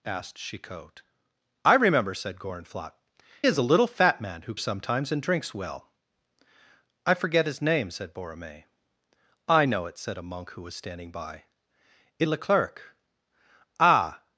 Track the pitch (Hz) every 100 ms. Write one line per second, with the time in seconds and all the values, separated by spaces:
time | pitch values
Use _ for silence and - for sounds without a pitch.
0 | 110 95 - - - 98 - 90 80 -
1 | _ _ _ _ _ _ 147 254 220 147
2 | 98 92 101 92 98 87 82 98 80 _
3 | _ _ _ - 277 139 120 170 240 -
4 | 180 - 101 85 78 107 - 98 - 123
5 | 139 147 139 175 - 104 87 67 _ _
6 | _ _ _ _ _ _ _ _ _ _
7 | - 180 175 165 151 131 147 160 95 -
8 | 92 - 87 80 82 76 _ _ _ _
9 | _ _ _ _ - 160 143 104 85 -
10 | - 92 87 90 90 - 87 - 92 87
11 | 85 87 78 78 _ _ _ _ _ _
12 | _ _ 160 147 - 196 95 - - _
13 | _ _ _ _ _ _ _ - 175 139
14 | 80 - _